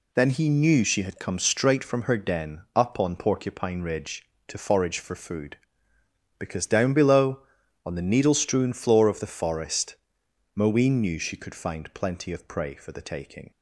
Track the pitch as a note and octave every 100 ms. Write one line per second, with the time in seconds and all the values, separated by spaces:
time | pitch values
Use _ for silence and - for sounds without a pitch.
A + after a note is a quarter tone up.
0 | _ - C3 C3 D#3 D3 D#3 D3 G#2 -
1 | F#2+ - - F2+ - - C3+ C3+ - A#2+
2 | A2+ A#2 G2 F2 D#2 D#2 - - A#2+ -
3 | F#2 E2+ G#2+ F2+ G#2 - F#2 F2+ E2+ D#2+
4 | D2 - _ _ - - - G2+ F2 -
5 | - F2+ - E2+ C#2+ - _ _ _ _
6 | _ _ _ _ G2+ F#2+ - G#2+ B2 C#3
7 | C#3 C3+ C3+ C3+ _ _ _ _ - F2
8 | F2+ A#2 C#3+ D3 - C3 B2+ A#2+ - A2
9 | G#2+ G2 G#2 - E2 D#2+ D#2+ - - -
10 | _ _ _ _ _ - G#2+ A2 B2+ C3
11 | G2+ D#2+ - - - - E2+ D#2+ D#2 -
12 | F#2+ F2 - E2+ _ - D2+ C#2 - -
13 | - D2 C#2 - - _